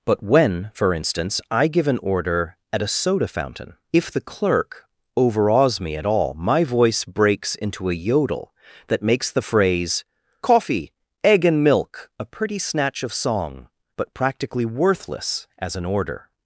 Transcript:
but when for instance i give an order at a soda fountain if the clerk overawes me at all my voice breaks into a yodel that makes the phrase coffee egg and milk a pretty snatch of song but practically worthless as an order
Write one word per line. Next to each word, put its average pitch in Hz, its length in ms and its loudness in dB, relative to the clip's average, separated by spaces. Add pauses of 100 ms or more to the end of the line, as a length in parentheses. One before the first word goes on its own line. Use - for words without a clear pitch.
but - 180 0
when 104 500 2
for 95 200 0
instance 85 480 -4 (100)
i 120 160 2
give 156 200 0
an 131 120 0
order 85 580 -2 (160)
at 113 80 -2
a 131 60 -4
soda 185 400 -2
fountain - 460 -10 (200)
if 165 160 2
the - 120 -4
clerk - 640 -2 (300)
overawes 113 640 2
me 82 160 -6
at 76 100 -6
all 98 280 0
my 107 300 0
voice 120 420 2
breaks 104 500 0
into 92 340 -6
a 90 40 0
yodel 98 600 -2 (340)
that 107 160 -2
makes 113 260 2
the - 120 0
phrase 92 600 2 (380)
coffee 226 500 2 (320)
egg 190 220 4
and 156 180 4
milk 127 460 2 (100)
a 117 60 -6
pretty - 320 -6
snatch - 460 -4
of 123 100 -6
song 78 540 -4 (280)
but - 180 -6
practically 131 520 -4
worthless - 840 -2 (120)
as 90 160 -6
an 90 100 -6
order 90 460 -4 (140)